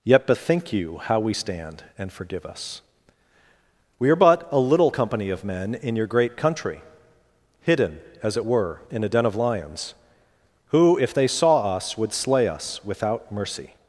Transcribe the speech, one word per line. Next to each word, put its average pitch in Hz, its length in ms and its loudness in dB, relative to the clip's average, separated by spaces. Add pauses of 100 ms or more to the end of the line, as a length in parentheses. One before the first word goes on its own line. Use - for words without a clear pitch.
Yet 127 220 6
bethink 170 480 0
you 82 300 -4
how 113 160 0
we 110 140 -2
stand, 82 520 -8 (140)
and 95 140 -10
forgive 90 340 -12
us. - 360 -14 (1160)
We 127 120 2
are 160 60 6
but 170 340 6
a 143 100 2
little 147 320 4
company 107 420 -2
of 90 120 -4
men 98 320 -6
in 120 200 -4
your 110 100 0
great 120 320 0
country, 151 460 -4 (800)
hidden, 113 380 0 (240)
as 110 140 -4
it 117 80 -4
were, 107 380 -2 (100)
in 110 140 -4
a 101 40 -4
den 117 160 2
of 104 120 -2
lions, 98 580 -6 (760)
who, 170 280 4
if 131 160 -2
they 135 160 2
saw 123 480 2
us, - 200 -8
would 110 160 -2
slay 127 360 0
us - 340 -10
without 107 480 -6
mercy. - 440 -8 (140)